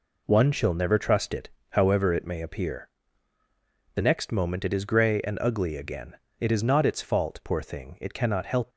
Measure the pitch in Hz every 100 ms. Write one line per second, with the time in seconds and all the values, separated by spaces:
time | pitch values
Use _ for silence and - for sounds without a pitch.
0 | _ _ - 107 135 143 98 85 90 104
1 | - 104 - 71 - - _ - 95 101
2 | 95 85 85 85 82 - 87 64 - _
3 | _ _ _ _ _ _ _ _ _ -
4 | 104 165 - 107 87 90 95 95 101 110
5 | 113 107 - 104 123 110 87 73 73 69
6 | 60 - _ _ 110 110 117 143 139 -
7 | - 104 80 - - 85 - 73 65 -
8 | - - 107 98 - 127 120